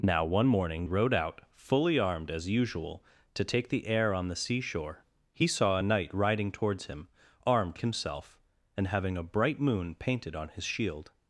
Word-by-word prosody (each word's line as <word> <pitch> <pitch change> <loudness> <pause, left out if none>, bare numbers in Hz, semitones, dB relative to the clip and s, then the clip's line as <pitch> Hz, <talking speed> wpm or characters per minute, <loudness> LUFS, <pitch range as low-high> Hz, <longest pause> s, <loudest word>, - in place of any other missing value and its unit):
Now, 85 -5 +4
one 95 +9 +4
morning, 90 -7 +1
rode 100 +8 +2
out, - - 0
fully 150 +4 +2
armed 85 -5 0
as 80 +2 -5
usual, 110 -6 -1 0.3
to - - 0
take 120 0 0
the 130 -6 -2
air 110 -2 +3
on 90 -1 -2
the 90 - -5
seashore, 90 -7 -3 0.3
he 165 - +3
saw 100 - +3
a 95 - 0
knight 100 -3 +1
riding 100 +1 +1
towards 100 -2 -2
him, 75 +3 -11 0.4
armed 100 -9 +3
himself, 110 -11 -4 0.4
and 100 -1 0
having 95 -2 -1
a 85 - -4
bright 135 - +1
moon 95 - 0
painted 120 -8 -3
on 75 0 -7
his - - -8
shield. 75 0 -3
100 Hz, 180 wpm, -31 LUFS, 85-115 Hz, 0.4 s, Now